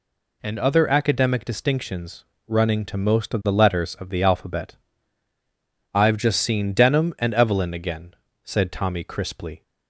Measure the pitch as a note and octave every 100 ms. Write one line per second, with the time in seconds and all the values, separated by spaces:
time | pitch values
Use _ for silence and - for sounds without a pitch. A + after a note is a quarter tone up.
0 | _ _ _ _ G#2+ A2 C3 D#3+ D#3+ C#3+
1 | D3 C3 B2+ B2 - - - C3 - F2+
2 | E2+ - _ _ - A2 A2 G#2+ G2+ G2
3 | G2+ A2+ - A2+ G2+ G2+ G#2+ F2+ E2 -
4 | F#2 F#2 F#2+ F2+ F#2 F2 E2 _ _ _
5 | _ _ _ _ _ _ _ _ _ G2+
6 | G#2+ G#2+ A#2 - - A2 G2+ G2+ B2 D3
7 | E3 - A#2+ A2 A#2 G2 F2 E2+ F2 D#2+
8 | F2 _ _ _ - G#2+ F2+ - F#2+ F2+
9 | E2+ - F#2 - E2 D#2+ _ _